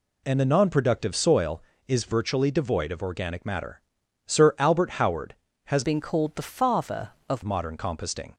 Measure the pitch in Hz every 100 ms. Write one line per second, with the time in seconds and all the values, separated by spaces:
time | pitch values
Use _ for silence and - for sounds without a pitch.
0 | _ _ 139 135 135 143 202 151 123 113
1 | 101 - 175 135 80 82 _ _ - 127
2 | - 113 110 135 139 143 127 98 78 87
3 | 92 90 87 87 107 90 58 - _ _
4 | _ _ - - 156 - 143 165 180 -
5 | 110 80 52 - _ _ - 143 143 151
6 | - 165 151 - - - 254 208 - 107
7 | 104 _ _ 135 104 95 82 80 95 80
8 | 85 - -